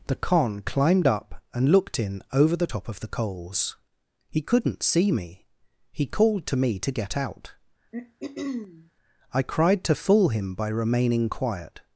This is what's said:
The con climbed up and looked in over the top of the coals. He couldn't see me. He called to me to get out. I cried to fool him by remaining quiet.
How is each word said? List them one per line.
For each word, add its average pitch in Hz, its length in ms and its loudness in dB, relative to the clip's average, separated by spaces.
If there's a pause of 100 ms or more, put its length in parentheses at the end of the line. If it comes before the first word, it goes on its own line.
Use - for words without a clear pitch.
The 135 80 0
con 117 460 0
climbed 160 460 2
up - 360 -2 (100)
and 127 160 2
looked 190 300 4
in 98 240 -4 (100)
over 151 220 4
the 170 120 0
top - 240 -4
of 104 120 -8
the 110 80 -8
coals. 95 680 -6 (540)
He 151 120 -2
couldn't 185 400 0
see 202 300 2
me. 90 340 -4 (440)
He 147 160 -2
called 214 400 2
to - 100 -2
me 127 220 0
to 131 140 -4
get 107 240 -4
out. 135 380 -6 (1800)
I 135 100 0
cried 180 420 2
to 151 100 2
fool 196 340 4
him 98 260 -2
by 107 140 -4
remaining 117 600 0
quiet. 104 520 -6 (160)